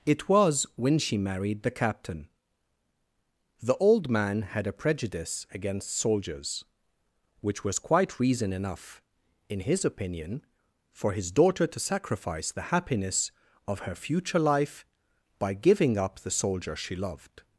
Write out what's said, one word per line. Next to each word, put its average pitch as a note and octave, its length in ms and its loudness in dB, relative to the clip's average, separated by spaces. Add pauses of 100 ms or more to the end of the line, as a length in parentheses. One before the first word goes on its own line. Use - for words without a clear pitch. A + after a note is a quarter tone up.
It D3 220 2
was F#3+ 380 6 (100)
when C3+ 220 4
she A#2 200 0
married G2 440 -2
the - 80 0
Captain. G2+ 580 -2 (1300)
The A#2+ 140 2
old G3+ 340 4
man G#2 340 2
had G2+ 220 -4
a G2 60 -2
prejudice A2 800 -4
against G2 460 -6
soldiers, F#2+ 640 -2 (800)
which G#2 240 -2
was G2 140 -2
quite F#3 400 2
reason A#2 340 2
enough, F#2 480 -8 (480)
in G2+ 100 -4
his E3 240 0
opinion, F2+ 600 -6 (480)
for G#2+ 180 -2
his F2+ 200 -4
daughter E3+ 360 4
to - 120 -8
sacrifice - 720 -4
the - 220 -6
happiness G#2 580 -2 (360)
of G2+ 120 -4
her F#2 160 -8
future F3 440 -2
life D3 460 2 (520)
by G2 160 -2
giving C3 440 4
up F#2+ 220 -2
the - 120 -8
soldier F#2 440 -2
she - 200 -8
loved. F2+ 480 -10 (140)